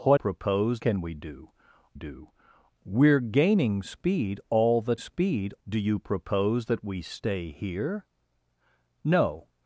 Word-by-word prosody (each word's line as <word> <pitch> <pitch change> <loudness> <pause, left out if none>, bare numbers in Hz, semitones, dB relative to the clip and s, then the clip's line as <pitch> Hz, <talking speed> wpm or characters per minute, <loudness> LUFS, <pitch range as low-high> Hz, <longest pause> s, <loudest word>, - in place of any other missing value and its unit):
"What 140 0 +7
propose 105 -1 +1
can 110 -4 0
we 85 -1 -7
do 75 - -14 0.4
do? - - -14 0.5
We're 140 +8 +6
gaining 125 - +3
speed 105 - -2
all 115 +1 +4
the 120 +2 0
speed. 115 - -2
Do 110 +2 -1
you 105 0 0
propose 100 +5 -1
that 115 -2 -2
we 95 -3 -6
stay 90 -1 -5
here?" 105 - -5 1.0
"No." - - +2
110 Hz, 125 wpm, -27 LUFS, 100-125 Hz, 1.0 s, What